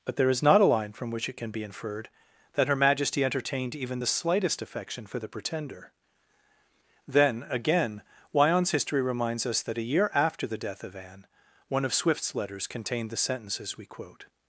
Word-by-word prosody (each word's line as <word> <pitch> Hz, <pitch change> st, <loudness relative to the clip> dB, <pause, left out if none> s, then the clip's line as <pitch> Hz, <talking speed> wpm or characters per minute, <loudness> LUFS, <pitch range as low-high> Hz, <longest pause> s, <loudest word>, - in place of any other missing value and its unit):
But -, -, -5 dB
there 130 Hz, -2 st, +3 dB
is 130 Hz, +1 st, +1 dB
not 195 Hz, +8 st, +8 dB
a -, -, +9 dB
line 105 Hz, -, +2 dB
from 120 Hz, +2 st, -7 dB
which 115 Hz, +1 st, -3 dB
it 130 Hz, -, -11 dB
can 115 Hz, -3 st, -7 dB
be 110 Hz, 0 st, -5 dB
inferred 105 Hz, +1 st, -8 dB, 0.5 s
that -, -, +3 dB
Her 140 Hz, -, +3 dB
Majesty 140 Hz, 0 st, +3 dB
entertained 130 Hz, -1 st, -2 dB
even 125 Hz, -3 st, -5 dB
the 125 Hz, -, -3 dB
slightest 180 Hz, -, +1 dB
affection 120 Hz, -4 st, -8 dB
for 125 Hz, +5 st, -6 dB
the 110 Hz, -, -8 dB
Pretender.' 155 Hz, +1 st, -7 dB, 1.2 s
Then, 140 Hz, -5 st, +3 dB
again, 120 Hz, -4 st, 0 dB, 0.3 s
Wyon's 170 Hz, +5 st, +4 dB
history 145 Hz, -4 st, +1 dB
reminds 120 Hz, -1 st, -1 dB
us 115 Hz, -, +1 dB
that 115 Hz, +1 st, -5 dB
a 115 Hz, -, -4 dB
year 185 Hz, +10 st, +2 dB
after 160 Hz, -, +1 dB
the 110 Hz, -1 st, -6 dB
death 100 Hz, 0 st, -7 dB
of 95 Hz, -, -10 dB
Anne 95 Hz, +1 st, -15 dB, 0.4 s
one 135 Hz, 0 st, -1 dB
of 130 Hz, -, -1 dB
Swift's 165 Hz, -3 st, +1 dB
letters 100 Hz, -1 st, -4 dB
contained 115 Hz, -1 st, -5 dB
the 115 Hz, -, -8 dB
sentences 115 Hz, -7 st, -2 dB
we -, -, -14 dB
quote. -, -, -15 dB
125 Hz, 190 wpm, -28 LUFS, 110-145 Hz, 1.2 s, a